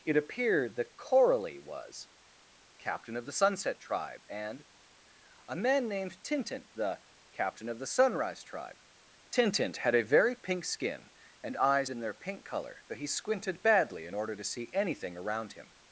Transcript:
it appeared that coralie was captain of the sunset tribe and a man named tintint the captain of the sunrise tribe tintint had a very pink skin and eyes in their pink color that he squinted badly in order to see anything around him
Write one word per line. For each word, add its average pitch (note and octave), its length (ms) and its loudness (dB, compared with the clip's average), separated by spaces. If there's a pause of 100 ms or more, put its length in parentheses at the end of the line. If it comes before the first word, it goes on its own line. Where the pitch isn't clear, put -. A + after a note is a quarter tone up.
it D3 120 4
appeared D3+ 580 2
that - 220 -4
coralie B2 640 4
was C#2 500 -12 (680)
captain - 380 -6
of A#2+ 100 -6
the C3+ 60 -10
sunset C3+ 480 2
tribe D2+ 500 -6
and G#2+ 360 -8 (800)
a B2 80 -6
man B3 320 2
named F#3+ 360 -6
tintint - 500 -4
the G2+ 280 -2 (300)
captain G#2+ 380 -4
of A#2 100 -6
the C3 80 -6
sunrise D#3+ 560 2
tribe C#2 340 -10 (540)
tintint C#3 460 2
had A#2+ 180 2
a A#2 80 6
very F3 320 6
pink F3+ 300 -6
skin - 460 -4 (320)
and - 140 -6
eyes C3+ 320 4
in A#2+ 100 -6
their A2 140 -4
pink - 300 -10
color D2+ 440 -6
that A2 100 -8
he C#3+ 80 -6
squinted G3+ 560 -4
badly C#3+ 440 4
in F#2 100 -8
order G#2+ 220 -2
to G2+ 80 -10
see - 280 -6
anything C3 440 -2
around G#2 380 -4
him - 200 -18 (180)